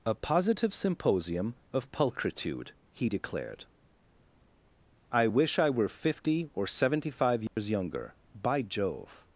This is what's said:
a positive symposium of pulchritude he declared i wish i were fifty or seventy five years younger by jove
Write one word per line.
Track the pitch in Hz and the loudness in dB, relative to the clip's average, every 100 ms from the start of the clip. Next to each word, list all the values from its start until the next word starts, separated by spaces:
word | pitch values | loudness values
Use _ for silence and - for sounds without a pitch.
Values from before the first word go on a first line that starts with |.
a | 117 | -2
positive | 107 - 160 185 214 220 | -4 2 2 2 2 0
symposium | - 196 175 135 95 85 85 104 123 _ | 0 -2 2 2 2 0 -2 -2 -6 _
of | 135 - | -4 -4
pulchritude | - 135 - 95 - 85 65 - - _ | 0 0 0 -4 -4 -6 -6 -10 -16 _
he | - | -4
declared | 117 98 - 80 58 52 - _ _ _ _ _ _ _ _ _ _ _ _ _ _ | -2 -2 -4 -6 -6 -12 -18 _ _ _ _ _ _ _ _ _ _ _ _ _ _
i | 120 | 2
wish | 113 110 156 - | 4 4 2 4
i | 156 | 2
were | 123 101 | 2 0
fifty | - 160 151 - 160 160 | 0 -4 -2 -2 -2 -2
or | - 98 | -4 -4
seventy | - 131 151 147 | 2 2 2 -4
five | - 127 120 | 0 2 2
years | 110 - 104 | -2 -4 -2
younger | 107 90 69 57 - _ | -2 -2 -6 -10 -16 _
by | 104 123 143 | -6 -2 -2
jove | 104 107 95 65 - - _ | -2 -2 -2 -2 -12 -20 _